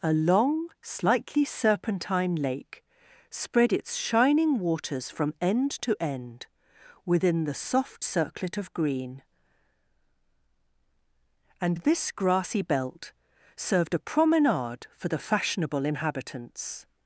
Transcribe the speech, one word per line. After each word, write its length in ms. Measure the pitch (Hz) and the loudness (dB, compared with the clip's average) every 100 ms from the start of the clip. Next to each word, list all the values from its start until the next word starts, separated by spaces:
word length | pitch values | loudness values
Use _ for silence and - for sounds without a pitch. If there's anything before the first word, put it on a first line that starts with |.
A 100 | 160 | 2
long, 560 | 156 160 190 262 311 339 _ | 2 4 4 4 0 -4 _
slightly 640 | - - 180 254 - 294 | -16 -2 2 2 0 0
serpentine 880 | 285 - 220 208 - 196 - 185 185 | 0 2 2 2 -2 -4 -2 0 0
lake 480 | 170 139 131 - - _ _ _ - _ | 0 0 -4 -8 -20 _ _ _ -20 _
spread 420 | - - 240 233 | -12 -2 2 4
its 240 | 185 - | 2 -2
shining 640 | - - 226 262 294 320 254 | -8 0 4 4 4 4 2
waters 500 | 175 160 - 135 - | 0 -2 -2 -6 -6
from 240 | - 143 - | -4 -4 0
end 320 | 180 226 269 - | 0 0 -2 -4
to 140 | - - | -4 -2
end 480 | 160 131 123 120 - _ _ _ - - | -2 -4 -8 -14 -20 _ _ _ -20 -14
within 380 | - 175 180 165 | 0 2 4 2
the 100 | 151 | 0
soft 520 | - - 262 262 - | -4 0 0 0 -10
circlet 540 | - 180 151 - 180 208 | -4 -2 -2 -4 -6 -6
of 160 | 185 | -6
green; 500 | - 151 131 127 131 _ _ _ _ _ _ _ _ _ _ _ _ _ _ _ _ _ _ _ _ _ _ _ _ | -2 0 0 -6 -12 _ _ _ _ _ _ _ _ _ _ _ _ _ _ _ _ _ _ _ _ _ _ _ _
and 180 | 175 175 | -2 0
this 340 | 277 330 - | 0 0 -2
grassy 520 | - 190 185 185 202 | -2 2 2 0 -4
belt 500 | 185 139 131 - - _ _ _ _ - | 0 -2 -2 -8 -20 _ _ _ _ -12
served 380 | - 185 170 | 0 0 2
a 40 | 170 | -2
promenade 880 | - - 320 320 294 160 120 123 - | 0 2 4 6 4 2 -2 -8 -14
for 160 | _ 175 | _ -4
the 100 | 160 | -4
fashionable 680 | - 208 - - 156 143 | 0 0 0 -2 -2 0
inhabitants. 1000 | 143 147 156 135 - 127 120 - - - - _ | -2 -2 -4 -4 -10 -10 -12 -12 -14 -14 -18 _